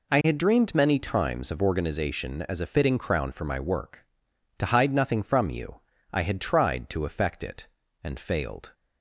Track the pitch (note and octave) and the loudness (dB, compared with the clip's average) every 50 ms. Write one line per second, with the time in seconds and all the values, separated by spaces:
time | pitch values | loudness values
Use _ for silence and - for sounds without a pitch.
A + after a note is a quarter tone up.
0 | _ _ C#3 C#3+ D3+ D#3+ D#3 D3 E3 G3 A3+ B3 A#3 - - D3 C#3+ D3 D3 C3+ | _ _ 2 4 4 2 2 2 2 4 4 4 2 2 4 4 4 4 4 2
1 | - - - G#2+ E2 C2 A#1+ B1 B1+ - E2+ D2+ G2 G2 F2+ F#2 E2+ D#2+ D2 D#2 | 0 0 0 0 0 0 -2 -4 -6 -6 -2 0 2 2 2 2 0 -2 -2 -2
2 | D#2 D2 C#2 - - C2+ C2 D#2 - - F#2+ E2 F2 - - D3 C#3 C3+ C3 A#2+ | -4 -4 -4 -6 -6 -6 -6 -8 -6 -6 -6 -6 -6 0 0 2 2 2 2 0
3 | - - G2 D#2+ C#2 C2 - - E2 D2 C2+ C2 C2+ E2 F#2 D2 - - - - | 0 0 0 0 0 -4 -6 -6 -6 -4 -4 -4 -2 -2 -2 -4 -4 -8 -18 -20
4 | _ _ _ _ _ _ _ _ _ _ _ _ G#2+ - A#2+ A#2+ C3+ C#3+ C3+ C#3 | _ _ _ _ _ _ _ _ _ _ _ _ -2 2 4 4 4 4 2 0
5 | C3+ - A#2+ A2 G2 - - C3 A2 D#2 B1 A#1 A#1 - - - _ _ _ _ | 0 0 0 -2 0 2 0 2 2 0 -4 -6 -10 -12 -14 -18 _ _ _ _
6 | _ _ - G2 E2 F2+ G2+ F#2 - - - D#3+ C3+ F2 C2 B1+ A#1+ - - E2 | _ _ -4 -4 -2 -2 -2 -4 -2 2 2 4 4 2 0 -4 -6 -6 -6 -4
7 | D2+ C#2+ - - G#2 E2+ - _ - - - - - _ _ _ _ _ _ _ | -4 -4 -2 -2 -2 -2 -2 _ -10 -10 -10 -14 -18 _ _ _ _ _ _ _
8 | - D2+ C2+ - - - F2+ D#2 C2 G#1+ G1+ G1+ - - _ _ _ _ _ _ | -10 -10 -10 -10 -6 -4 -4 -2 -2 -6 -10 -12 -16 -18 _ _ _ _ _ _